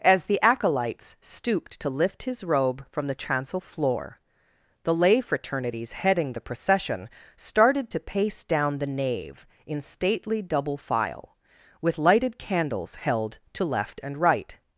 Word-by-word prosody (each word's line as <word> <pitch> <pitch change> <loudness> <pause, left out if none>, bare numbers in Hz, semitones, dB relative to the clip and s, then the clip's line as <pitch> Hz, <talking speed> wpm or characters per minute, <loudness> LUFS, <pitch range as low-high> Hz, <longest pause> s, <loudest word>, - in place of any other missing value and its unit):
As 190 -3 +7
the 200 -1 +1
acolytes 235 +4 +3
stooped 215 -8 0
to 145 - -2
lift 155 +8 -1
his 255 -4 -4
robe 135 -5 +1
from 150 - -4
the 135 -1 -4
chancel 135 +7 -1
floor, 140 -8 -3 0.6
the 165 - +2
lay 185 +9 +6
fraternities 125 - -4
heading 170 -9 +1
the 120 - -8
procession 195 +11 0 0.3
started 240 +3 +4
to 165 - -3
pace 200 +5 -1
down 145 -3 +1
the 145 - -2
nave 135 -3 -4 0.2
in 150 0 -5
stately 215 +8 -1
double 145 -6 -2
file, 115 -5 -3 0.5
with 165 0 0
lighted 225 +10 +4
candles 165 - -2
held 110 -2 -2
to - - -1
left - - -3
and 140 +1 -8
right. 170 -2 +2
160 Hz, 145 wpm, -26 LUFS, 135-195 Hz, 0.6 s, As